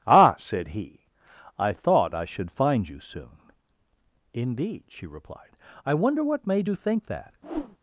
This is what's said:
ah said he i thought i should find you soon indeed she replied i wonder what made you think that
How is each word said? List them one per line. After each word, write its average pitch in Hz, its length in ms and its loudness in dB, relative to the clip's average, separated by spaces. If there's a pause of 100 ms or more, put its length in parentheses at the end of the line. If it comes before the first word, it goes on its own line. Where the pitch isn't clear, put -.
ah 147 320 8
said 90 300 -6
he 90 360 -12 (540)
i 104 140 0
thought 104 420 2
i 85 100 -4
should 87 240 -8
find 131 400 0
you 69 140 -14
soon - 500 -18 (800)
indeed 127 560 -6
she - 180 -16
replied - 520 -18 (260)
i 139 100 0
wonder 277 300 0
what 294 240 -4
made 196 220 -2
you 202 100 -2
think 214 320 -4
that - 260 -10 (500)